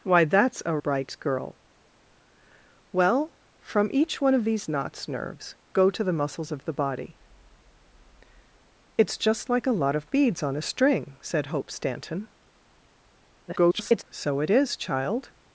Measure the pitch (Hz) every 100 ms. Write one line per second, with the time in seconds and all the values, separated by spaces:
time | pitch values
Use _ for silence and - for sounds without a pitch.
0 | 190 175 156 190 254 - - 156 147 139
1 | 139 - 143 131 131 - _ _ _ _
2 | _ _ _ _ _ - _ _ _ 180
3 | 180 254 311 _ _ _ - 214 214 269
4 | 320 - 269 262 220 220 - 147 135 -
5 | - 127 - - - - _ - 190 190
6 | 190 165 147 - 156 143 - 147 139 131
7 | - - - - - _ _ _ _ _
8 | - - - - _ _ _ _ _ -
9 | 214 - 214 226 - 247 262 208 139 147
10 | - 269 277 175 143 139 - - 269 196
11 | 127 139 - 156 139 151 - - 143 120
12 | - 175 214 _ _ _ _ _ _ _
13 | _ _ _ _ - 175 175 - - 220
14 | - - 147 139 151 226 285 - - 135
15 | 135 233 - _ _